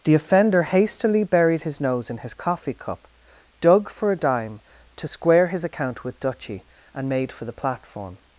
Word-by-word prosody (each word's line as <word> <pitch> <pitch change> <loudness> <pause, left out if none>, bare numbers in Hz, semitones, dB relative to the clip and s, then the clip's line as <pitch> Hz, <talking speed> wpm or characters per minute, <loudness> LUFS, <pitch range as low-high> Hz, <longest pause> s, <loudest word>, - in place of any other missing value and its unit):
The 155 - +5
offender 185 +4 +4
hastily 215 +5 +2
buried 170 -4 +3
his 155 -3 -5
nose 125 -4 -2
in 120 -1 -8
his 125 - -7
coffee 175 -5 -4
cup, - - -11 0.5
dug 185 +5 +5
for 210 -2 -2
a 195 - -1
dime 120 -8 -2 0.4
to - - -7
square 170 +2 +4
his 180 -1 -4
account 135 -7 -6
with 125 - -10
Dutchy 115 -7 -7 0.3
and 135 -1 -5
made 130 -1 -2
for - - -13
the 120 - -10
platform. 105 -8 -8
155 Hz, 180 wpm, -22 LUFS, 125-180 Hz, 0.5 s, The